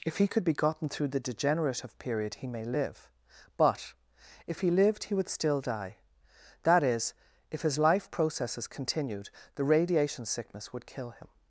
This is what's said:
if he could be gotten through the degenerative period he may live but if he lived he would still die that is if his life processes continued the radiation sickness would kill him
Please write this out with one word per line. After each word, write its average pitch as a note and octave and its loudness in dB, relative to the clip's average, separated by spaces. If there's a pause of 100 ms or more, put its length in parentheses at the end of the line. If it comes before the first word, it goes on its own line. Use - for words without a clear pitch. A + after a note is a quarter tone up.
if - -4
he G3+ 4
could G3+ 0
be E3 2
gotten D#3 0
through D3 -2
the C3+ -2
degenerative C#3 -2
period A2 -2
he - -10
may A#2 -6
live A#2+ -4 (460)
but - 2 (540)
if E3 -6
he F3 4
lived G3+ 4
he - -4
would F#3+ -2
still D3 0
die G#2 -6 (680)
that E3 6
is A#2+ 0 (380)
if - -6
his C#3 0
life D#3+ 4
processes C#3 -2
continued B2 -4 (260)
the C#3+ -2
radiation D3+ 2
sickness - -8
would B2 -8
kill A#2+ -10
him - -18 (240)